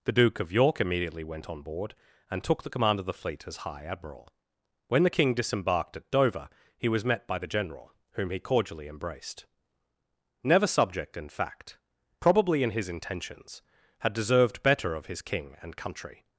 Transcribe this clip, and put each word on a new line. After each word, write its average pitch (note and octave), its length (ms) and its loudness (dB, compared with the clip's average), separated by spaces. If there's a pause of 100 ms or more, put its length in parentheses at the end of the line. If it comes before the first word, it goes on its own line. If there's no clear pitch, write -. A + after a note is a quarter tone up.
The - 60 2
duke A#2 280 6
of E2+ 120 -4
York B2+ 300 4
immediately F2 420 -2
went D#2 240 -8
on D#2 140 -8
board, D#2+ 320 -8 (380)
and F#2+ 120 -4
took - 200 0
the - 60 -10
command G#2+ 300 2
of F#2 60 -8
the F2+ 140 -6
fleet D#2 260 -6
as E2 120 -10
high D2 260 -8
admiral. D#2 460 -10 (580)
When C3+ 160 4
the F3+ 60 4
king C3+ 260 4
disembarked F#2+ 640 -2
at - 140 -14
Dover, A#2+ 380 2 (300)
he - 100 -2
was A2 160 0
met A#2 220 0
by F#2 120 -2
the F2 100 -6
general, D#2 440 -4 (200)
whom G2 180 -4
he F#2 80 -4
cordially F#2 500 -2
embraced. D2+ 580 -10 (960)
Never F3 240 4
subject F#2 500 0
in D#2 120 -8
fact, - 480 -8 (420)
probably F3 440 4
in A#2+ 80 2
his G2+ 180 -2
intentions, - 720 -8 (360)
had A2 160 -2
deserved A#2 480 4
better C3+ 320 2
of D#2+ 120 -8
his F2+ 160 -8
king C#2+ 380 -6
and E2 160 -10
country. - 480 -12 (140)